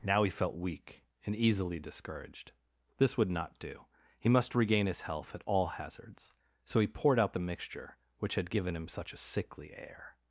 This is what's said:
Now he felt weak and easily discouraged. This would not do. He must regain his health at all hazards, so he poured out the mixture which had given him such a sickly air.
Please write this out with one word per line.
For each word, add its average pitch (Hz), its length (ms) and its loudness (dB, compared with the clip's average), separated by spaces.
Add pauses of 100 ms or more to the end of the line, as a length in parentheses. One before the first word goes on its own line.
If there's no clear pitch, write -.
Now 101 200 4
he 101 60 4
felt 90 260 -2
weak - 480 -6 (220)
and 104 100 -2
easily 98 440 2
discouraged. - 720 -12 (460)
This - 200 4
would 104 120 4
not 85 300 -2
do. 69 260 -10 (340)
He 120 100 4
must 123 260 4
regain 107 320 4
his 90 140 -2
health 78 340 -6
at - 100 -12
all 95 220 2
hazards, - 680 -12 (300)
so - 160 2
he 104 80 4
poured 135 320 2
out 101 140 2
the 92 60 -2
mixture 87 580 -6 (200)
which - 180 -4
had 90 160 -2
given 90 240 0
him 80 120 -6
such - 260 -8
a - 40 -10
sickly - 560 -4
air. - 440 -16 (140)